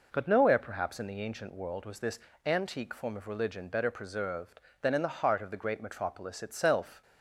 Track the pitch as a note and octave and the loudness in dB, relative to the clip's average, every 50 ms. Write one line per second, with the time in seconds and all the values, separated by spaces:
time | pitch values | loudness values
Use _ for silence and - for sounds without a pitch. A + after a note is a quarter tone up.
0 | _ _ - C#3 B2+ E3+ G3+ B3 C#4 A3+ C3+ A2+ - - G2+ F#2+ F2+ - - - | _ _ -2 -2 2 6 6 8 8 8 8 6 4 -2 -2 -2 -2 -2 -2 -6
1 | A2 G2 G2 G2+ G#2 A2 A2 - G#2+ G2 F#2 F#2+ F#2+ F2 F2 G2 - G#2+ G2+ - | -6 -6 -4 -4 -4 -4 -6 -8 -10 -10 -8 -6 -4 -4 -4 -4 -6 -8 -8 -2
2 | - A2+ - - - - - _ _ D3+ D#3+ F3+ G3 F#3 - C#3 A#2 - - - | -2 -4 -4 -4 -14 -20 -20 _ _ 0 2 2 0 -2 -6 -8 -8 -8 -8 -6
3 | - A#2 G#2+ G2+ G2 G#2+ G#2 G#2 A2+ G#2+ - G2 F2+ F#2 - A2+ A#2 A#2+ - - | -6 -6 -6 -6 -8 -6 -2 -2 -2 -2 -2 -6 -8 -4 -2 0 0 0 -2 -4
4 | G#2+ F#2 F#2 G#2+ G2+ F#2+ F2+ E2+ F2+ - - - _ - _ _ - C3 C#3 D3 | -12 -6 -4 -2 -2 -2 -2 -4 -6 -10 -16 -20 _ -20 _ _ 0 2 2 2
5 | E3 D#3+ - - - C3 G#2+ G2 G#2 F#2+ G#2 F#2+ - A2 G#2+ G#2 A2 G2+ - - | 0 -2 -2 2 4 4 4 4 0 -6 -8 -4 -2 -2 -2 -2 -6 -12 -6 -4
6 | G2 F2+ - - F#2+ F#2 - - A2+ - - - - E3 C#3 G2 - - - - | -4 -4 -4 -6 -10 -8 -8 -8 -10 -10 -4 2 4 4 4 4 2 -6 -16 -20
7 | _ _ _ _ | _ _ _ _